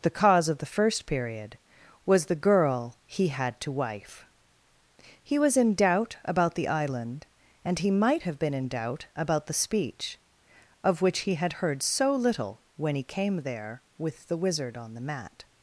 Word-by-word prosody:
The 170 Hz, -, +3 dB
cause 180 Hz, -4 st, +6 dB
of 160 Hz, -, 0 dB
the 155 Hz, -, -7 dB
first 215 Hz, +7 st, +1 dB
period 115 Hz, -5 st, -5 dB, 0.5 s
was 190 Hz, -4 st, +6 dB
the 175 Hz, +2 st, -2 dB
girl 130 Hz, -12 st, +4 dB
he 195 Hz, -2 st, 0 dB
had 130 Hz, -5 st, -3 dB
to 150 Hz, -, -4 dB
wife. 125 Hz, -8 st, -6 dB, 1.0 s
He 290 Hz, -, 0 dB
was 290 Hz, -2 st, +5 dB
in 235 Hz, -5 st, +5 dB
doubt 200 Hz, +3 st, +3 dB
about 175 Hz, -2 st, +2 dB
the 170 Hz, -, -2 dB
island, 135 Hz, -3 st, -3 dB, 0.4 s
and 180 Hz, 0 st, -1 dB
he 200 Hz, +5 st, +1 dB
might 230 Hz, +11 st, +3 dB
have 160 Hz, -5 st, -5 dB
been 150 Hz, -3 st, -1 dB
in 130 Hz, -1 st, -3 dB
doubt 125 Hz, +2 st, -5 dB
about 160 Hz, -2 st, -1 dB
the 160 Hz, -, -6 dB
speech, 220 Hz, -, -1 dB, 0.7 s
of 190 Hz, -3 st, +3 dB
which 185 Hz, -2 st, +3 dB
he 195 Hz, -2 st, -1 dB
had 175 Hz, 0 st, -1 dB
heard 145 Hz, -4 st, -2 dB
so 275 Hz, 0 st, +3 dB
little 225 Hz, -, -1 dB, 0.2 s
when 150 Hz, 0 st, -1 dB
he 135 Hz, -, -3 dB
came 195 Hz, +3 st, -3 dB
there 115 Hz, -2 st, -8 dB, 0.2 s
with 160 Hz, 0 st, -7 dB
the 170 Hz, -, -1 dB
wizard 155 Hz, -9 st, -2 dB
on 115 Hz, -1 st, -13 dB
the 120 Hz, -, -12 dB
mat. 140 Hz, +1 st, -9 dB
160 Hz, 180 wpm, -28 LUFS, 130-195 Hz, 1.0 s, cause